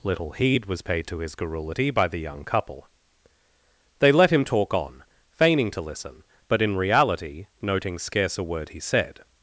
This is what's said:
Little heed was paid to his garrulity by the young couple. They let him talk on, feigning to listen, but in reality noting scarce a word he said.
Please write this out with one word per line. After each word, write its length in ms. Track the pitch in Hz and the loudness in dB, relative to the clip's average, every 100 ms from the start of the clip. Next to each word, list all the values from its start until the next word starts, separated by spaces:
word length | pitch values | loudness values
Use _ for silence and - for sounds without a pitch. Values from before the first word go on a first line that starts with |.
Little 280 | 101 82 78 | -2 -4 -6
heed 340 | - 131 131 | 0 2 2
was 160 | 101 90 | -2 -8
paid 240 | - 85 80 | -2 -4 -4
to 120 | 85 | -8
his 160 | 80 | -8
garrulity 560 | - 85 80 78 78 139 | -6 -6 -6 -6 -4 -2
by 160 | 117 90 | 0 0
the 120 | 87 | -2
young 240 | 78 73 | -8 -10
couple. 440 | 73 113 - 67 - _ _ _ _ _ _ _ _ _ _ _ | -4 -4 -4 -16 -18 _ _ _ _ _ _ _ _ _ _ _
They 120 | 139 | 4
let 200 | 147 180 | 6 6
him 120 | 160 | 4
talk 300 | 123 110 98 | 2 0 2
on, 300 | 92 69 65 - _ _ | -2 -2 -12 -20 _ _
feigning 400 | _ 165 156 110 | _ 4 4 0
to 100 | 90 | -4
listen, 420 | 78 73 - - _ _ _ | -8 -10 -14 -18 _ _ _
but 140 | 113 | 2
in 160 | 107 98 | 2 2
reality 680 | 92 120 135 85 80 73 104 _ | 4 4 4 0 -6 -12 -16 _
noting 380 | 101 95 95 87 | -2 -2 -2 -8
scarce 380 | - 107 92 - | -4 0 0 -2
a 60 | |
word 260 | 85 82 76 | -4 -6 -6
he 100 | 87 | -10
said. 420 | - 123 73 - - _ | 0 0 0 -10 -20 _